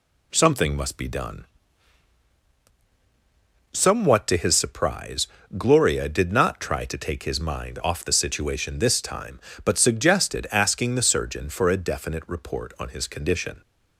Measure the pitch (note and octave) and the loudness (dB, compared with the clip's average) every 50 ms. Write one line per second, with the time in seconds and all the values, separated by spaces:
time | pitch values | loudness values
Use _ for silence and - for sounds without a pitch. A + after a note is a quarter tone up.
0 | _ _ _ _ _ _ - - D#3 E3 C#3 - E2 D2 C#2+ C#2 C#2 C2+ - - | _ _ _ _ _ _ 0 4 4 4 4 2 -2 -2 -2 -4 -6 -6 -8 -8
1 | B1+ B1+ B1 C#2 B1 A1+ G1+ - - _ _ _ _ _ _ _ _ _ _ _ | -10 -8 -6 -8 -8 -8 -10 -14 -18 _ _ _ _ _ _ _ _ _ _ _
2 | _ _ _ _ _ _ _ _ _ _ _ _ _ _ _ _ _ _ _ _ | _ _ _ _ _ _ _ _ _ _ _ _ _ _ _ _ _ _ _ _
3 | _ _ _ _ _ _ _ _ _ _ _ _ _ _ - - - C4 B3 A#3+ | _ _ _ _ _ _ _ _ _ _ _ _ _ _ -4 2 4 4 4 4
4 | G#3+ D3+ A#2 G#2 - - F#2+ E2+ - F#2 - - - - - - - C#2+ A#1 - | 6 6 4 4 4 0 0 2 2 2 2 2 2 -2 -2 -2 -2 -2 -2 -6
5 | - - B1+ C2 - - - - - _ - F#2+ - A#2 C#3+ D#3+ D3+ F#2 C#2+ C2+ | -12 -8 -4 -4 -6 -6 -6 -20 -20 _ -10 -2 4 6 6 8 8 4 2 2
6 | C#2 D2 D2+ - F#2 F2 G2+ B2+ D#3 - - _ - - D2+ B1+ B1 - - C#2 | -2 0 0 0 0 2 4 4 2 2 0 _ -6 -4 -4 -4 -4 -8 -8 -8
7 | - - D2 C2+ - - C2 C2+ D#2+ D#2+ C#2+ B1+ A#1+ B1 B1 - - F2 F2 - | -6 -6 -6 -4 -4 -6 -4 -4 -4 -4 -4 -6 -8 -10 -10 -4 -2 -2 -2 -2
8 | - - - - - - - - D2 D2 C2+ C#2 - D2 C#2+ C#2+ A2+ B2+ - - | -2 0 0 0 0 -2 -4 -4 -4 -4 -2 -4 -6 -6 -4 0 0 2 2 0
9 | - - - - - A#1+ C#2 - - - - - - A2 G2+ - - B2+ A#2 A2 | -2 -6 -10 -10 -10 -12 -16 -18 -20 -20 -20 -4 -2 0 2 4 4 2 2 4
10 | A#2+ D#3+ G3 F#3+ - - - A#2 - - - G#2 G2+ - - - B2 A#2+ B2 B2+ | 4 4 4 4 2 0 -2 -6 -6 -2 0 2 2 2 0 0 -2 -2 -2 0
11 | B2 - - C#2+ A#1+ A#1+ - B1 C2+ C#2+ - - F#2+ F2 F#2 G2 F2 - D2 C#2 | 2 2 2 2 -2 -4 -8 -8 -8 -8 -2 0 2 2 2 2 0 -4 -4 -4
12 | - D#2 D#2+ D#2+ - - F2 - - - - A#1+ A1+ - - - B1 B1+ - D2 | -4 -6 -6 -6 -6 -8 -10 -10 -8 -8 -8 -8 -8 -10 -10 -12 -12 -10 -6 -8
13 | - - - - D2 D#2 F2+ F2 - - - - _ _ _ _ _ _ _ | -8 -8 -8 -4 0 0 0 0 -2 -8 -10 -12 _ _ _ _ _ _ _